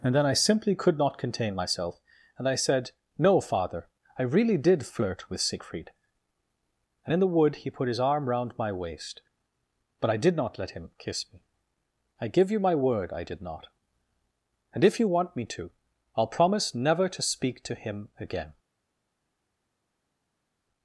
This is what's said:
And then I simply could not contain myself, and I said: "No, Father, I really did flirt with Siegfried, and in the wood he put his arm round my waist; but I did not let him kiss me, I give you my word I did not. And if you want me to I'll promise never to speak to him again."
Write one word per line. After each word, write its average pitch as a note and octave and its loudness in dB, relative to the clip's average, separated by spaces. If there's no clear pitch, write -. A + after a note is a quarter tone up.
And B2+ 2
then D3 4
I C3+ 2
simply G#3+ 2
could E3+ 2
not C#3+ 0
contain A#2 -2
myself, F2+ -4
and B2+ 0
I C3 0
said: C3 0
"No, F3 6
Father, F2+ -4
I C3 -2
really G3 2
did D#3 4
flirt - -4
with F2+ -6
Siegfried, - -6
and C#3 -2
in E3 2
the F#3 2
wood D3+ 4
he - -8
put B2+ -4
his A#2 -2
arm C#3 0
round A#2+ -2
my G#2+ -2
waist; E2+ -10
but - 2
I A2 2
did D#3+ 2
not B2 -4
let F#2+ -6
him E2+ -14
kiss - -10
me, - -20
I A#2 -6
give F#3+ 4
you G#3+ 0
my F3+ 2
word A#2+ 0
I E2+ -8
did E2 -10
not. E2+ -12
And A#2+ 2
if A3 4
you A3 2
want F3 0
me A#2+ -4
to - -12
I'll A2+ 2
promise F#3 2
never D#3+ 2
to - -8
speak - -4
to A#2+ -6
him G#2 -8
again." D#2+ -8